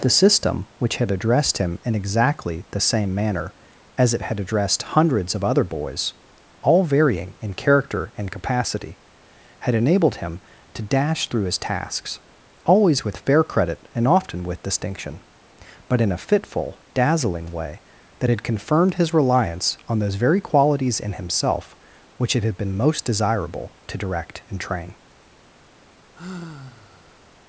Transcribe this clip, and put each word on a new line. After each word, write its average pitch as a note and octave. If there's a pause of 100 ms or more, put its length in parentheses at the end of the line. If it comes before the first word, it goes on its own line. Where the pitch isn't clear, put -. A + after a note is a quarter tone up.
The C3
system F2+ (120)
which A#2+
had G#2
addressed A2+
him F2
in A#2
exactly G2+
the G2+
same G#2
manner G2+ (460)
as A#2+
it -
had G#2
addressed G2+
hundreds C3
of F#2+
other B2
boys, D2 (500)
all E3
varying C#3
in G2+
character C3
and G2+
capacity, - (600)
had A#2+
enabled C#3
him E2+ (320)
to -
dash C3+
through A2+
his F2+
tasks, - (460)
always F#3
with G2+
fair D3+
credit E2+
and A#2
often D#3
with F2
distinction, G2 (680)
but A#2+
in A2
a F2+
fitful, - (160)
dazzling B2
way D#2+ (380)
that A#2+
had A#2
confirmed D#3
his E3
reliance B2+ (140)
on A2+
those G2+
very C3+
qualities C#3
in G#2
himself - (400)
which B2+
it G2+
had A2
been G2
most C#3
desirable G#2 (140)
to -
direct F#2
and F#2+
train. F2 (2500)